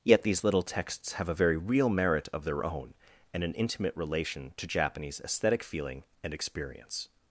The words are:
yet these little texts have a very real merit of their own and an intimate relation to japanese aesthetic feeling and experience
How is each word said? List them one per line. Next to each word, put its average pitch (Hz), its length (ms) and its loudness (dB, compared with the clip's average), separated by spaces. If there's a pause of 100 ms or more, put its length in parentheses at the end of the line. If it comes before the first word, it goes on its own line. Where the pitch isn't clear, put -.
yet 113 200 10
these 101 200 0
little 95 200 4
texts - 500 -6
have 87 160 -2
a 85 40 0
very 85 240 4
real 120 320 2
merit 92 440 2
of 76 100 -6
their 73 200 -2
own 76 320 -6 (380)
and 87 100 -2
an 85 100 -2
intimate 110 420 -2
relation 78 640 -4
to - 80 -8
japanese 76 560 -2
aesthetic - 420 0
feeling 67 420 -8 (180)
and 76 100 -6
experience - 760 -8 (200)